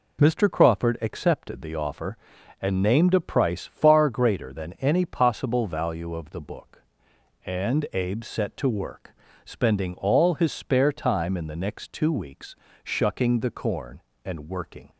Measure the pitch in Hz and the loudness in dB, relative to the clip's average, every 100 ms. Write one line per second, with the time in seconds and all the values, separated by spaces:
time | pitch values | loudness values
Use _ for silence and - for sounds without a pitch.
0 | _ - 147 - 202 - 147 104 120 - | _ 4 4 6 0 6 6 6 0 0
1 | 110 - 175 160 - 62 78 80 73 - | -6 0 0 0 -4 -10 -6 -4 -4 -4
2 | 85 110 - - - - 101 95 101 131 | -8 -8 -20 -20 -20 -6 -2 2 4 4
3 | 180 180 - 127 87 90 - _ 151 156 | 4 2 2 0 2 -2 -10 _ 6 6
4 | 151 117 120 92 65 71 80 - 135 175 | 4 2 0 0 -6 -8 -10 -4 0 0
5 | 180 - 123 - 120 123 104 80 82 82 | -2 2 2 2 -2 -2 -2 -2 -2 -4
6 | 85 82 78 85 76 67 - - _ _ | -4 -6 -6 -12 -10 -14 -14 -20 _ _
7 | _ _ _ _ - 90 101 143 - 95 | _ _ _ _ -6 -4 0 -2 -2 -4
8 | 90 107 117 - 104 - 135 107 76 - | -4 -4 -6 -4 -4 -2 -2 -2 -6 -10
9 | - _ _ - - - 117 101 90 90 | -20 _ _ -20 -20 -2 0 2 -2 -2
10 | 98 127 180 165 160 - - 127 143 - | 0 2 2 0 -4 -4 -2 2 2 0
11 | 135 98 85 90 80 78 95 - - - | -2 0 -2 -4 -4 -4 -6 -6 -18 -2
12 | 156 139 73 67 - - _ - - - | -2 -2 -6 -12 -20 -20 _ -20 -10 -2
13 | 107 - 120 120 120 - 117 82 62 69 | -2 2 0 2 0 -4 -4 -4 -8 -16
14 | _ _ 98 82 76 92 85 73 62 | _ _ -8 -8 -6 -6 -6 -12 -18